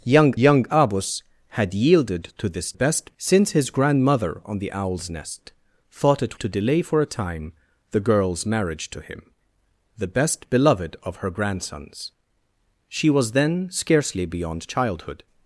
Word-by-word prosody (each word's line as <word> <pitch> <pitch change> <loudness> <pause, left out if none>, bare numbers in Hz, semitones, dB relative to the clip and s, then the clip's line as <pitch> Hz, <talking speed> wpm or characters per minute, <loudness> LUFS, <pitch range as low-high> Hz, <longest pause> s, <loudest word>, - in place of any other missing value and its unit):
Young 145 +1 +6
young 135 +1 +5
Abus 100 -11 +1 0.3
had 100 -3 -2
yielded 115 - +3
to - - -3
this - - -6
best, 150 +6 -1
since 195 +3 +4
his 150 - +1
grandmother 140 -2 +2
on 105 -1 -6
the 100 -1 -6
Owl's 90 -3 -5
Nest 80 -3 -11 0.4
thought 140 -2 +2
it 120 - -6
to 115 - -6
delay 110 - +1
for 155 -3 0
a 145 - +1
time 85 -6 -8 0.4
the 110 - +1
girl's 100 -4 +1
marriage 95 -8 -3
to - - -11
him, - - -15 0.8
the 95 - -4
best 145 - -1
beloved 125 - +2
of - - -9
her 95 - -5
grandsons; 95 0 -7 0.8
she 155 - +1
was 135 -6 +2
then 165 +7 +1
scarcely 150 - +1
beyond 80 -1 -7
childhood. - - -4
115 Hz, 150 wpm, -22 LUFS, 95-145 Hz, 0.8 s, Young